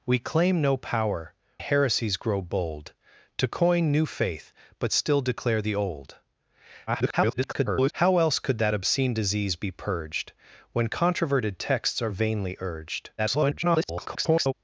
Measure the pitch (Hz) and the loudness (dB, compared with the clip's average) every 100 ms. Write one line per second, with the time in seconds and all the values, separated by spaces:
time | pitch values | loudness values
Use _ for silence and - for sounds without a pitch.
0 | - 127 - 156 180 180 143 135 - 117 | 2 0 2 2 4 4 2 0 0 0
1 | 110 87 82 _ _ - - 143 135 - | 0 -2 -6 _ _ -14 0 2 4 2
2 | 110 92 - 98 87 98 85 76 76 _ | -2 -2 -2 -2 0 -2 -2 -6 -12 _
3 | _ - _ - 123 - 175 175 160 143 | _ -20 _ -4 -4 2 2 4 4 2
4 | 156 - 104 78 - _ - _ 120 - | 0 0 -2 -2 -12 _ -20 _ -2 0
5 | - 143 127 120 123 110 107 101 101 73 | 2 2 2 0 0 0 0 0 -2 -4
6 | 69 - _ _ _ _ - - - 120 | -12 -20 _ _ _ _ -20 -14 -4 -2
7 | 110 - 208 - - - 117 95 135 - | 0 2 0 0 -4 0 0 2 2 2
8 | 180 180 165 - - 113 107 107 92 - | 2 4 2 0 -2 0 0 0 -2 0
9 | 131 113 98 104 101 85 98 - - 90 | 0 0 0 0 -2 -2 -6 -6 -4 -4
10 | 78 - - _ - - _ 117 113 - | -4 -8 -8 _ -20 -20 _ -2 -2 2
11 | 175 170 151 139 107 92 - 127 - - | 0 0 0 0 0 -4 -2 -2 -2 -4
12 | 113 95 110 110 95 - 92 80 80 - | -4 0 0 0 -2 -4 -6 -6 -8 -10
13 | - - 107 147 139 - 170 160 - - | -10 -4 -2 2 0 0 0 0 0 -6
14 | - - - 160 135 - | -8 -4 0 2 2 -2